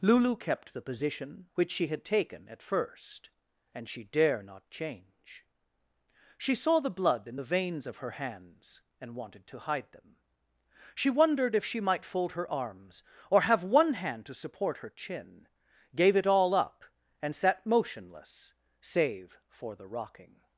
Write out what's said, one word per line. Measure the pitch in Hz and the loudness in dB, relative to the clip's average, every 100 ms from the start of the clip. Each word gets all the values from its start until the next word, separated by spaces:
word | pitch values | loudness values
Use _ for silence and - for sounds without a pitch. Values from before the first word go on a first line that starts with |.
Lulu | 190 247 240 | 6 6 4
kept | 233 - 135 - | 0 -2 -4 -4
the | 131 | -12
position | 135 120 147 - 135 175 180 | -8 -4 -2 -4 -8 -14 -8
which | - 175 | -2 0
she | - | 0
had | 160 151 | -2 -2
taken | - 208 170 85 98 | 0 0 0 -10 -16
at | 113 | -18
first, | - 190 - - - - - _ _ _ _ | -2 -2 -2 -8 -14 -14 -16 _ _ _ _
and | 123 117 | -14 -10
she | 123 | -12
dare | 104 151 156 120 | -4 2 4 2
not | 98 95 _ | -6 -20 _
change. | - 156 104 95 _ - - _ _ _ _ _ _ _ _ _ _ | -10 -10 -10 _ _ -20 -20 _ _ _ _ _ _ _ _ _ _
She | - | 0
saw | 262 320 330 | 2 4 2
the | 262 | 2
blood | 185 180 120 104 | 0 2 2 -4
in | |
the | 131 | -10
veins | 123 180 180 165 | -2 -2 -2 -6
of | 123 110 | -8 -8
her | 123 | -10
hands | 120 135 101 90 - - - _ _ | -6 -8 -8 -18 -16 -14 -14 _ _
and | 120 120 | -12 -10
wanted | 110 104 - | -12 -14 -16
to | 123 | -12
hide | 151 147 - | -4 -4 -6
them. | - _ _ _ _ _ _ _ _ - | -20 _ _ _ _ _ _ _ _ -14
She | - 277 | 0 0
wondered | 254 320 277 254 | 4 4 4 2
if | 208 | 0
she | - 233 | -2 -2
might | 196 180 | 0 0
fold | - 185 175 | -2 -4 -2
her | 170 175 | -4 -4
arms, | 143 120 95 98 - _ - - | -4 -4 -8 -18 -20 _ -20 4
or | 196 | 4
have | 185 220 | 6 2
one | 185 254 330 | 6 4 4
hand | 208 175 113 110 | 0 -4 -6 -10
to | |
support | 131 156 - 196 139 | -8 -8 -4 -4 -4
her | 113 | -10
chin, | - - 170 92 87 _ _ _ _ _ | -12 -8 -8 -10 -20 _ _ _ _ _
gave | 131 185 | 4 6
it | 196 190 | 6 4
all | 196 185 | 4 4
up | 185 104 _ - _ _ _ | 2 0 _ -20 _ _ _
and | 151 | -4
sat | 147 190 - 220 | 2 2 2 2
motionless, | 233 - - 90 82 - - - _ _ _ | 2 2 -8 -14 -18 -14 -14 -14 _ _ _
save | - 175 147 98 90 - _ | 0 2 2 -2 -12 -20 _
for | - 117 | -12 -12
the | 101 95 | -10 -8
rocking. | 117 107 - 90 _ _ | -8 -8 -12 -20 _ _